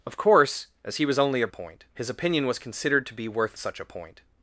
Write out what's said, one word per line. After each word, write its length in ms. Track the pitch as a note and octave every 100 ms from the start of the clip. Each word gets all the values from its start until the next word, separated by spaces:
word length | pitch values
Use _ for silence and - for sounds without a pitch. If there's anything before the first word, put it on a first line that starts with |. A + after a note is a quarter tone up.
Of 120 | - -
course, 500 | G#3 G3 C#3+ - - _
as 140 | - -
he 80 |
was 140 | C#3+ C3+
only 220 | C#3+ C3
a 60 | A2
point, 360 | - E2+ E2 -
his 140 | - B2
opinion 380 | - F3 D#3+ C3
was 120 | A#2
considered 460 | A#2+ - D3 C#3+ C3
to 80 |
be 140 | A2 A2+
worth 280 | A2 A2+ -
such 240 | G#2 -
a 40 |
point. 360 | - F#2 E2 - _ _